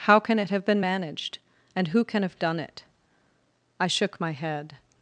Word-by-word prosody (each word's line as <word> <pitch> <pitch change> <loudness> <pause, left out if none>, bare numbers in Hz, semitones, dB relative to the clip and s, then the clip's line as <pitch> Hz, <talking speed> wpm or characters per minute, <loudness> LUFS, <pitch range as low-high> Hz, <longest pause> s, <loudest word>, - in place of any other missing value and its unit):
How 210 0 +10
can 225 +1 +2
it 200 -3 -1
have 200 -1 -1
been 210 -1 +4
managed, 185 -5 -2 0.3
and 185 -2 0
who 230 +9 +4
can 220 -3 -1
have 185 -3 -3
done 165 -1 0
it?" 140 - -11 1.0
I 185 - +3
shook 190 +4 +1
my 165 -1 -2
head. 150 -1 -6
185 Hz, 190 wpm, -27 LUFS, 165-205 Hz, 1.0 s, How